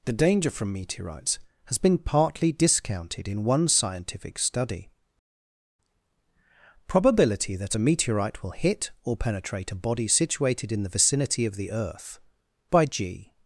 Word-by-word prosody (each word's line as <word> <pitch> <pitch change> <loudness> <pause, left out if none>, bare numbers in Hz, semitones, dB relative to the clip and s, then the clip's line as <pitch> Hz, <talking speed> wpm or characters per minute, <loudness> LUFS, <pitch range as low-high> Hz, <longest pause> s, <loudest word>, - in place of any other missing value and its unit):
The 125 - -2
danger 170 - +3
from 105 -6 -6
meteorites 95 -3 -4 0.3
has - - -1
been 185 -2 +4
partly 160 +2 +1
discounted 100 - +1
in 105 +1 -5
one 135 +8 +2
scientific 90 - 0
study. 115 -7 -2 2.0
("Probability 150 - +3
that 100 +2 -4
a 110 - 0
meteorite 110 -6 0
will 95 - -8
hit 175 - -2
or 120 -1 -3
penetrate 100 -3 -6
a - - -8
body 115 +4 -3
situated 130 -2 +2
in 105 -2 -2
the 95 - -8
vicinity 140 -4 +4
of 100 - -7
the 100 -1 -8
earth," 110 -4 -7 0.5
by 175 -3 +6
G. 100 -10 -7
115 Hz, 140 wpm, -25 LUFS, 100-150 Hz, 2.0 s, by